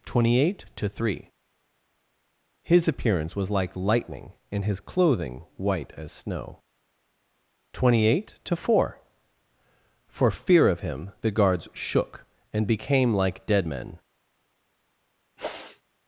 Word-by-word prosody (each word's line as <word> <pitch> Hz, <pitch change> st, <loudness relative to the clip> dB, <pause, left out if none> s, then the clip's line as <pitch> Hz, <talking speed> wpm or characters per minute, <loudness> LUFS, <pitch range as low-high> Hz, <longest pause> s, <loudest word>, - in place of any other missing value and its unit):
Twenty 120 Hz, 0 st, +3 dB
eight 170 Hz, +9 st, +1 dB
to 105 Hz, -, -2 dB
three 105 Hz, 0 st, -4 dB, 1.3 s
His 175 Hz, 0 st, +5 dB
appearance 100 Hz, -, 0 dB
was 100 Hz, -1 st, -2 dB
like 95 Hz, -3 st, -1 dB
lightning, 105 Hz, +6 st, -2 dB, 0.2 s
and 100 Hz, -1 st, -3 dB
his 100 Hz, -2 st, -1 dB
clothing 100 Hz, -, 0 dB
white 95 Hz, -7 st, -2 dB
as 80 Hz, -1 st, -8 dB
snow. -, -, -6 dB, 1.1 s
Twenty 115 Hz, -4 st, +4 dB
eight 180 Hz, -, -1 dB
to 175 Hz, -, 0 dB
four 230 Hz, +7 st, +1 dB, 1.1 s
For -, -, +2 dB
fear 175 Hz, -3 st, +5 dB
of 85 Hz, -2 st, 0 dB
him, 75 Hz, +6 st, -7 dB
the 110 Hz, -, +1 dB
guards 95 Hz, -5 st, +2 dB
shook, -, -, -2 dB, 0.3 s
and 105 Hz, 0 st, 0 dB
became 125 Hz, +2 st, +2 dB
like 95 Hz, -2 st, -1 dB
dead 100 Hz, -5 st, +2 dB
men. 70 Hz, -7 st, -8 dB
105 Hz, 115 wpm, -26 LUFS, 95-125 Hz, 1.3 s, His